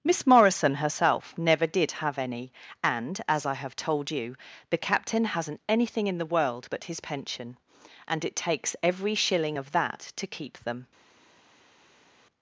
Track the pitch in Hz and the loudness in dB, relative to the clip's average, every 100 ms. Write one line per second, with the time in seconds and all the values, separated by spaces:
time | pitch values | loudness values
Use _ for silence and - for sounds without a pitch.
0 | 302 349 - 254 202 185 147 135 151 - | 0 2 8 8 8 6 0 2 -2 2
1 | 165 123 - - 165 156 160 190 156 - | 2 2 -2 -2 2 4 4 2 0 0
2 | 156 139 127 120 127 - - - 156 120 | -4 -2 -4 -6 -10 -14 -20 -2 -2 0
3 | 120 190 - 151 143 135 135 - - 151 | -4 -6 0 0 0 -4 -6 -6 -2 -2
4 | 143 151 117 131 - - _ - - 202 | -2 -6 -6 -10 -18 -20 _ -4 0 -2
5 | - 226 226 170 156 151 - 226 233 - | 0 -2 0 -2 -6 -8 0 0 2 0
6 | 202 175 160 170 139 120 - - - 165 | -2 -2 0 0 0 -2 -8 -10 -8 -10
7 | - 139 - - 120 127 _ _ - - | -8 -8 -8 -10 -12 -14 _ _ -20 -20
8 | - 160 143 - - 160 - - 175 185 | -6 -4 -4 -4 -2 -2 -4 0 0 0
9 | 202 214 - 180 156 147 135 170 143 - | -2 -2 0 0 0 -4 -2 -2 -2 -6
10 | - - - - 147 - 117 120 127 _ | -12 -10 -10 -10 -14 -8 -8 -8 -12 _
11 | _ _ _ _ _ _ _ _ _ _ | _ _ _ _ _ _ _ _ _ _
12 | _ _ _ _ | _ _ _ _